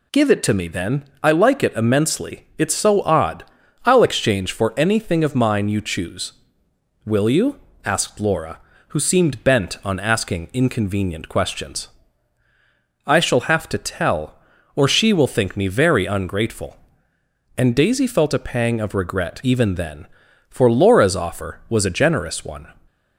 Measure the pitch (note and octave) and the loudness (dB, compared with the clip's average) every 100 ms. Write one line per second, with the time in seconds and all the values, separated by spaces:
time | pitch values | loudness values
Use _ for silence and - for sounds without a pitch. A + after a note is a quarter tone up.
0 | _ C#4 C#4+ F#3 - G2+ E2+ F2+ F#2 C#3+ | _ 0 4 4 2 -2 -2 -6 -4 -4
1 | - _ D3+ D#3+ A3+ C#4 A2 A2+ A2+ C#3 | -6 _ 0 4 4 2 -2 0 2 2
2 | D#3+ - E2 - _ - D#3+ - G#3+ G3+ | 0 -4 -8 -12 _ -6 -4 0 2 2
3 | - D#3 F2 E2 - _ _ _ A#3 B3+ | 2 0 0 -6 -18 _ _ _ 4 4
4 | F#3 - - G2 F#2 - A2+ - E3+ G#3+ | 4 2 0 -2 -4 -2 -2 0 0 0
5 | - E3 D3+ C3+ A2 G#2 G#2 G#2 - - | 0 0 0 0 0 0 0 -2 -4 -8
6 | F2+ F2+ - _ _ _ _ _ _ _ | -8 -10 -14 _ _ _ _ _ _ _
7 | G#2+ G#2 G#2+ C#3+ C4+ - - _ A2 G2 | -2 0 2 2 0 -4 -20 _ -6 -4
8 | - - G#2 F2+ D#2+ F2 _ _ _ D#3 | -6 -4 -2 -2 -6 -16 _ _ _ -4
9 | - F3+ E3+ A#2 C3+ B2+ E2+ - G2+ F#2+ | 0 2 2 0 0 2 0 -8 -6 -4
10 | G#2 A2+ - F2+ E2 B2+ B2+ - G2+ G2+ | -2 -2 -2 -8 -6 -2 -2 -2 -4 -2
11 | F#2+ D#2+ - G#2+ F2 - C#2+ C2+ - _ | -4 -6 -4 -2 -2 -6 -10 -12 -14 _
12 | _ _ _ _ _ _ _ _ _ _ | _ _ _ _ _ _ _ _ _ _
13 | - D#3+ E3+ C3 - D#3+ - - - - | 0 0 2 0 0 -2 -2 -8 -8 -4
14 | D#3+ E2+ D2+ _ _ _ _ - C#3 - | -2 -2 -6 _ _ _ _ 0 2 4
15 | A3 F#3+ B2+ - F#2 G2+ G2 G2+ E3 B2+ | 2 4 2 0 -4 -2 -2 2 2 2
16 | F2+ G2+ F2+ G2 A2+ - C#2+ - _ _ | 0 -2 -2 -4 -4 -6 -14 -14 _ _
17 | _ _ _ _ _ - B2+ A#2+ F3+ C4 | _ _ _ _ _ 0 2 2 2 0
18 | B3+ - B3 B2+ - B2 A#2 A#2 G#2+ G2+ | 0 0 0 0 -4 -2 -2 -2 -2 -4
19 | F2 F#2+ E2 - B2+ B2 A2 F2 E2 D2 | -4 -4 -6 -4 -2 2 0 0 -8 -12
20 | - - _ _ _ - B2 A#2 G3 A3+ | -20 -20 _ _ _ 2 2 6 6 6
21 | G2+ F2+ E2+ - D#2 - - A2+ G2 E2+ | 4 0 -6 -8 -12 -14 -4 -2 0 0
22 | D3 C#3 E2 - - D2+ D#2+ - _ _ | 0 0 -6 -10 -12 -14 -18 -20 _ _
23 | _ | _